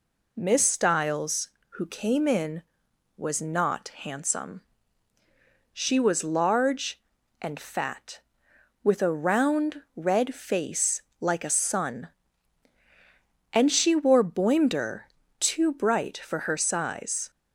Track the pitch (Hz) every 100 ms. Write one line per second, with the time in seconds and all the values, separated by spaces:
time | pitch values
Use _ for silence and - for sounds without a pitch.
0 | _ _ _ - 180 254 - - 180 165
1 | 151 147 156 - - _ _ - 170 -
2 | 208 269 302 214 156 160 _ _ _ _
3 | _ - 156 151 156 165 165 - - -
4 | 156 143 160 - 69 185 _ _ _ _
5 | _ _ _ _ _ _ _ - - 262
6 | 233 165 160 160 170 226 262 269 - -
7 | _ _ _ _ 160 147 - - 139 -
8 | - - _ _ _ _ _ _ 208 196
9 | 185 156 170 214 285 302 302 294 _ -
10 | 165 196 254 - - 185 151 - - -
11 | _ _ 170 170 151 - - 202 151 117
12 | 165 _ _ _ _ _ _ _ _ _
13 | _ _ _ _ _ 226 277 - 339 330
14 | 277 262 185 185 196 302 294 151 113 -
15 | - _ _ _ - - 320 277 208 226
16 | - - - 160 - 156 - 175 151 -
17 | - - - _ _